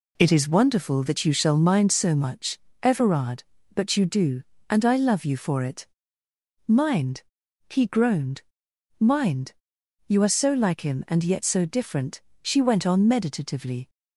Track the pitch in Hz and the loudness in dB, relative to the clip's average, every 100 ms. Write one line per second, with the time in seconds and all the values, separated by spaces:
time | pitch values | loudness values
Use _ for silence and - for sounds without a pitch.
0 | _ _ 165 160 147 170 269 220 - 135 | _ _ 4 4 2 2 2 0 -2 -4
1 | 135 151 165 143 160 151 170 196 202 - | -2 -2 -2 0 2 4 4 4 2 0
2 | 180 147 139 - - - - _ 247 262 | 0 0 -2 -6 -12 -12 -18 _ -2 2
3 | 233 156 123 123 _ _ _ - 196 208 | 0 0 -2 -8 _ _ _ -6 -2 0
4 | 185 214 160 127 - - _ 214 233 262 | 0 0 0 -2 -10 -20 _ 0 2 2
5 | 262 196 151 131 - 135 127 - - _ | 0 0 -2 -4 -4 -4 -4 -8 -18 _
6 | _ _ _ _ _ _ - 226 311 214 | _ _ _ _ _ _ 0 2 2 0
7 | 131 127 _ _ _ _ _ - 240 220 | -2 -6 _ _ _ _ _ -2 0 2
8 | 240 185 135 135 _ _ _ _ _ _ | 2 0 -2 -8 _ _ _ _ _ _
9 | 220 285 240 131 131 _ _ _ _ _ | 2 2 0 -2 -8 _ _ _ _ _
10 | _ 202 202 - 277 277 208 165 151 135 | _ 2 2 2 0 2 0 0 -4 -4
11 | - 170 170 185 - 190 170 247 - 147 | -2 0 0 -2 -2 -2 0 -2 -4 -6
12 | 131 - _ - - 285 254 208 180 190 | -6 -10 _ -14 -2 0 2 2 2 2
13 | 208 247 165 - 147 135 127 123 127 _ | 4 2 -2 -6 -8 -8 -6 -8 -10 _
14 | _ | _